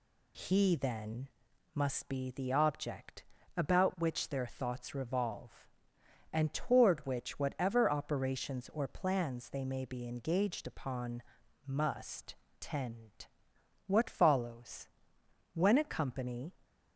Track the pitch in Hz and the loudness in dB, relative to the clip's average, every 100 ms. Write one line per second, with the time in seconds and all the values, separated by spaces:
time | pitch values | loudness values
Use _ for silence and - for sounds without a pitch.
0 | _ _ _ - - 196 196 165 131 113 | _ _ _ -14 2 4 4 2 0 -4
1 | 107 117 135 _ _ _ _ 143 143 - | -6 -8 -10 _ _ _ _ -2 -2 -2
2 | - 135 127 127 127 135 156 151 - 95 | -6 -4 -4 -4 0 2 2 0 -8 -8
3 | - - - - - - 151 180 190 - | -12 -20 -20 -20 -8 -4 2 4 4 2
4 | 165 - - 139 120 - 123 123 - 139 | -2 -2 -4 -4 -4 -4 -4 -4 -6 -6
5 | 127 127 120 101 117 - - _ _ _ | -2 0 0 -4 -12 -20 -20 _ _ _
6 | _ - - 160 156 - - 254 226 160 | _ -20 -4 0 0 -2 4 6 6 4
7 | 135 123 - - 139 - 185 233 220 147 | -2 -4 -6 -2 -2 0 2 4 2 0
8 | - 139 131 131 - 127 - 151 139 - | -2 0 0 -2 -4 -6 -6 -6 -4 -2
9 | 185 190 156 123 - 139 131 131 131 127 | -2 0 0 -4 -6 -6 -2 -4 -4 -6
10 | 120 120 156 180 208 - 123 - 135 127 | -6 -6 0 0 0 -4 -10 -8 -6 -4
11 | 120 120 - _ _ _ 135 135 151 113 | -4 -6 -10 _ _ _ -4 0 0 -2
12 | - - - - _ _ - 147 127 117 | -10 -12 -14 -20 _ _ -6 -4 -4 -6
13 | 110 _ - _ _ _ _ _ - 196 | -14 _ -20 _ _ _ _ _ 2 2
14 | 226 - 165 135 120 117 123 - - _ | 2 6 6 6 0 -10 -14 -16 -16 _
15 | _ _ _ _ _ 165 190 254 302 - | _ _ _ _ _ 2 6 6 2 -2
16 | 135 127 123 120 147 - _ _ _ | -2 -2 -4 -4 -8 -12 _ _ _